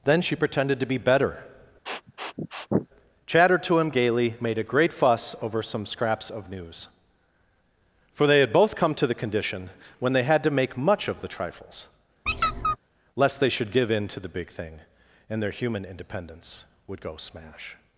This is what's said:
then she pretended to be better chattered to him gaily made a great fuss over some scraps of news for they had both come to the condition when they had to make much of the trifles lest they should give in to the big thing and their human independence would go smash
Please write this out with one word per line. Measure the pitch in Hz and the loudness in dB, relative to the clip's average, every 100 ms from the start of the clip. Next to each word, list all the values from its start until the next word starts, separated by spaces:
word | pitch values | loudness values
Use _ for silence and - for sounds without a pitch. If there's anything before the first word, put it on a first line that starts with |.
then | - 165 | 4 2
she | 170 | 2
pretended | 151 151 - 139 131 | -2 -2 0 -2 -2
to | |
be | 127 131 | -2 0
better | - 131 101 - - - - _ - - - - - - - - - - - _ _ _ - | 2 4 2 -4 -18 -20 -20 _ -14 -14 -14 -14 -12 -10 -12 -12 -2 -2 -2 _ _ _ 2
chattered | 160 180 180 | 6 6 4
to | - 165 | 4 2
him | 160 | 4
gaily | 131 123 117 120 113 | 2 2 2 0 0
made | 117 110 | -2 -2
a | |
great | 104 131 165 | 0 2 2
fuss | - 135 113 - - | 4 4 4 0 -8
over | 113 110 | -4 -4
some | - 113 | -4 -8
scraps | 101 - 113 110 - | -8 -4 -2 -2 -4
of | 110 92 | -12 -12
news | 95 82 80 - _ _ _ _ _ _ _ _ _ _ _ _ | -12 -12 -14 -14 _ _ _ _ _ _ _ _ _ _ _ _
for | - 147 | 0 4
they | 143 | 6
had | 127 | 6
both | 160 214 - | 6 4 4
come | 165 | 0
to | 147 131 | 2 -2
the | |
condition | 117 117 104 - 95 92 - - _ | -2 -2 -2 -4 -8 -12 -18 -20 _
when | 127 | 0
they | 131 | 2
had | 123 156 | 4 4
to | 151 | 4
make | 139 131 - | 0 -2 0
much | 151 202 - | 0 0 -2
of | 87 | -6
the | 92 | -10
trifles | - 87 - - - - _ _ _ 1077 1077 1077 - 1077 1077 _ _ _ - | -8 -8 -10 -16 -16 -16 _ _ _ -10 -2 -2 -2 -4 -4 _ _ _ 0
lest | 135 - | 0 2
they | 127 | 0
should | - 113 | 0 0
give | 127 117 | 0 2
in | 110 101 | -2 -2
to | - | -8
the | 92 | -10
big | 90 85 | -10 -10
thing | - 82 80 _ _ _ _ _ | -12 -14 -14 _ _ _ _ _
and | 110 | -4
their | 104 | -4
human | - 123 107 95 | -4 -4 -4 -8
independence | 90 92 101 85 82 - - - _ - | -14 -10 -10 -12 -16 -14 -14 -18 _ -14
would | 92 | -12
go | 87 78 | -10 -12
smash | - 85 80 - - - _ | -16 -16 -20 -18 -18 -18 _